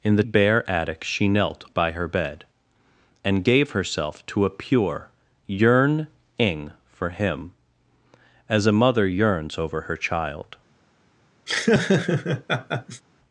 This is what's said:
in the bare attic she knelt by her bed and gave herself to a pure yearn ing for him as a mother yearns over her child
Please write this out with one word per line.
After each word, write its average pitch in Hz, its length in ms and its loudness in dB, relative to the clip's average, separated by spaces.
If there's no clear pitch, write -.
in 107 120 4
the 104 80 4
bare 107 480 2
attic 82 320 -2
she - 280 -2
knelt 98 340 0
by 85 160 0
her 85 160 -6
bed 78 380 -4
and 98 220 0
gave 131 280 4
herself 85 560 -4
to 101 180 2
a 95 100 -2
pure 92 540 -2
yearn 127 600 2
ing 78 340 -2
for - 220 -8
him 87 440 -4
as 110 200 2
a 107 60 4
mother 113 340 2
yearns 92 520 -2
over 80 240 -4
her 82 140 -6
child 80 580 -6